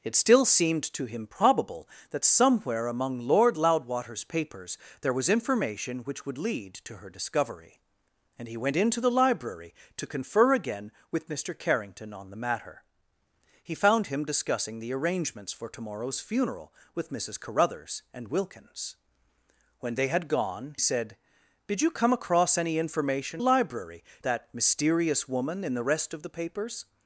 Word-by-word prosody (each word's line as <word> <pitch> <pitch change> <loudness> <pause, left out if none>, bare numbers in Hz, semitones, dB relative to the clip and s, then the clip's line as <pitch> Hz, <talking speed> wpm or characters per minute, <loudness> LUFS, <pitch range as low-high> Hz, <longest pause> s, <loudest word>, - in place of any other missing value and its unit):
It - - -5
still 245 +4 +8
seemed 165 - +5
to 135 - -4
him 115 -2 -9
probable 270 - +2 0.2
that - - -2
somewhere 200 - +5
among 125 +1 -3
Lord 215 - +5
Loudwater's 125 -8 0
papers 150 - -6 0.2
there 130 - 0
was 130 +6 0
information 200 - 0
which 140 +3 -9
would 140 -1 -7
lead 130 - -4
to - - -12
her - - -15
discovery, - - -4 0.6
and 120 - -11
he 115 0 -9
went 135 +5 -2
into 225 +6 +2
the 250 0 +3
library 240 - +1 0.2
to - - -6
confer 215 - +4
again 105 - -3 0.2
with 165 - -4
Mister 155 +4 -4
Carrington 105 - -3
on 95 -1 -14
the - - -15
matter. 120 0 -5 0.8
He 165 - -8
found 205 +3 +4
him 145 +2 -4
discussing 115 -6 -1
the 115 +3 -7
arrangements 145 - -3
for 115 - -10
tomorrow's 115 +3 -6
funeral 260 - -3 0.2
with - - -6
Missus - - -5
Carruthers - - -1
and - - -12
Wilkins. 195 -1 -5 0.9
When 120 -1 -5
they 135 0 +1
had 170 +1 -1
gone 145 +3 -3
said: 115 -3 +1 0.5
"Did 205 +8 -1
you 325 - +4
come 235 -4 +2
across 175 -7 +3
any 165 -2 -1
information 150 - -2
library 245 - +1 0.2
that - - -2
mysterious 150 +6 +3
woman 135 +9 -4
in 130 - -3
the 120 -1 -3
rest 155 +3 0
of 160 - -10
the 175 - -10
papers?" 170 +8 -7
150 Hz, 155 wpm, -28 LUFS, 120-195 Hz, 0.9 s, still